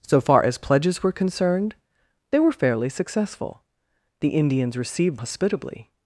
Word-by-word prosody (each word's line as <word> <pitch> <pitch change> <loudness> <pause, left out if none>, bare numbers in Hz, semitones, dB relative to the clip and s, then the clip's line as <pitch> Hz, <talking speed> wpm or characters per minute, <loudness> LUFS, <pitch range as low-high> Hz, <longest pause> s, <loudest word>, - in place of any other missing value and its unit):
So 140 -3 +3
far - - +6
as 125 - 0
pledges 160 +8 +1
were 190 - +2
concerned, 185 +2 -1 0.5
they 280 - +3
were 325 0 +5
fairly 125 - 0
successful; 195 +6 -5 0.6
the 150 - +1
Indians 130 -5 0
received 130 +4 -2
hospitably. 120 - -5
155 Hz, 140 wpm, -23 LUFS, 125-190 Hz, 0.6 s, far